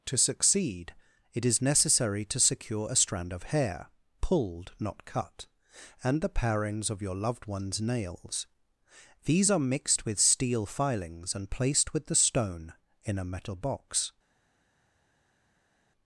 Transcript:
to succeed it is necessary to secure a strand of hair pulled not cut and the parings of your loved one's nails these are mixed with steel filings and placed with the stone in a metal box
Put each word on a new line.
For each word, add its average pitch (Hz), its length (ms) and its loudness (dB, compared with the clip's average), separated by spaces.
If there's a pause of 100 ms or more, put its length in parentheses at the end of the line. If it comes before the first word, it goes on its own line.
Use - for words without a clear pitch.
to 127 120 -2
succeed 123 760 2 (380)
it 120 120 -2
is 120 160 4
necessary 127 640 2
to 123 140 -6
secure 107 520 0
a - 40 -4
strand 90 360 0
of 90 120 -8
hair 127 460 -2 (300)
pulled 98 600 -2
not - 260 -6
cut - 400 -8 (580)
and 143 200 2
the 196 60 -2
parings 107 600 0
of 104 140 -4
your 95 120 -4
loved 110 300 -4
one's 98 340 -4
nails 107 680 -4 (760)
these 190 260 4
are 190 80 4
mixed 135 480 0
with 107 160 0
steel 117 440 2
filings 90 680 -4
and 98 160 -6
placed 135 400 2
with - 140 -2
the 170 100 -4
stone 87 600 0 (280)
in 101 160 -2
a 92 60 -4
metal 92 320 -8
box - 560 -4 (1900)